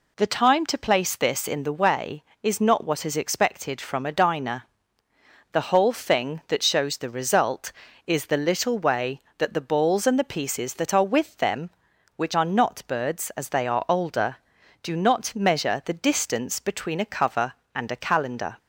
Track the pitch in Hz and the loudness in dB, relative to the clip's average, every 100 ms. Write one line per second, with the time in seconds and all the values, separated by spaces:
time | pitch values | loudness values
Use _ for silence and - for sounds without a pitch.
0 | _ - 208 - 247 294 311 285 - 196 | _ -2 -2 4 4 4 0 -4 2 2
1 | 180 - 127 139 - 147 143 151 190 147 | 2 0 0 0 -4 -4 -4 2 2 2
2 | - 147 _ _ - 208 214 226 - 151 | -4 -12 _ _ -4 0 2 2 2 -2
3 | 156 147 - - 202 - - 135 - 135 | -2 -4 -4 0 0 0 -10 -8 -6 -4
4 | 139 151 175 160 127 127 _ _ _ _ | -2 2 2 2 -6 -6 _ _ _ _
5 | _ _ _ - _ 160 - 185 214 247 | _ _ _ -20 _ -2 4 4 4 0
6 | - 139 127 156 - 156 - 160 143 - | 0 0 0 -8 -4 0 2 2 0 -4
7 | 127 123 127 190 120 131 - - - _ | -8 -6 2 4 2 -2 -10 -16 -20 _
8 | - 160 - 147 151 180 247 233 156 123 | -2 -2 0 2 2 0 0 2 2 2
9 | 127 135 _ - 160 156 135 151 160 196 | -2 -6 _ -6 -2 -2 0 2 2 2
10 | 254 262 277 170 139 - 123 - 165 196 | 2 2 0 -4 -6 -4 -6 -6 0 2
11 | 196 269 311 - 107 110 175 _ _ _ | 4 0 0 -2 -2 -2 -8 _ _ _
12 | _ - 160 170 165 202 247 - - 123 | _ -6 -2 0 2 2 2 -2 -8 -4
13 | 127 165 - - 135 139 123 120 - 180 | -4 -4 -8 -8 -4 -2 0 -2 0 -2
14 | 170 123 107 - _ _ _ _ - 165 | 0 -2 -2 -4 _ _ _ _ -6 0
15 | 202 247 - 214 196 156 123 120 - 170 | 2 2 -2 -2 0 0 -2 -4 -4 -2
16 | 277 285 - 117 127 - - - - 165 | 0 0 -2 -4 -4 -4 -6 -6 -6 -6
17 | 214 - 131 - 123 - _ 135 117 123 | -6 -2 0 0 -4 -6 _ -8 -6 -6
18 | - 165 135 123 98 - | 0 0 0 -6 -8 -8